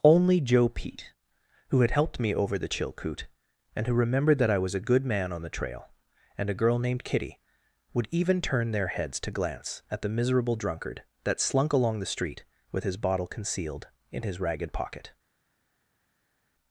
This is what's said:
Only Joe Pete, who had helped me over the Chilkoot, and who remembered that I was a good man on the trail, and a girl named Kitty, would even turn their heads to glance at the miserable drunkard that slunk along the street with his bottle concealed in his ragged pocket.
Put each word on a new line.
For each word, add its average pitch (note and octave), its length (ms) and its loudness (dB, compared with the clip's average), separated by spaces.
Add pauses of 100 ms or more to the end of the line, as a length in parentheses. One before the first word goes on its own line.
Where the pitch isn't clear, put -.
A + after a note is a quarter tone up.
Only F3+ 380 8
Joe A#2+ 260 6
Pete, - 440 -6 (580)
who C3 120 4
had A#2+ 100 4
helped D#3 280 0
me A2 140 0
over G2+ 240 0
the F2+ 100 -4
Chilkoot, - 600 -6 (480)
and A2+ 100 -4
who B2 80 0
remembered B2+ 460 2
that A#2 100 4
I G#2 80 2
was F#2 160 0
a G2 60 -2
good B2 260 2
man G2+ 260 -2
on E2+ 120 -6
the E2 60 -8
trail, B1 400 -8 (500)
and G2+ 100 -2
a G2 60 -2
girl A#2 240 2
named B2 240 -2
Kitty, - 360 -4 (540)
would A#2+ 160 0
even F3 320 2
turn A#2 300 0
their G2+ 160 0
heads D#2 320 -4
to - 120 -6
glance E2+ 600 -4
at A2 100 -6
the G#2 80 -2
miserable A#2+ 460 0
drunkard E2+ 480 -6 (200)
that - 160 -2
slunk C#3 320 0
along A#2 280 2
the F#2+ 80 -4
street - 360 -6 (280)
with - 120 -2
his F#2+ 140 -2
bottle F#2 300 0
concealed D#2+ 640 -6 (220)
in - 120 -6
his F#2 160 -4
ragged E2 340 -4
pocket. - 400 -8 (1600)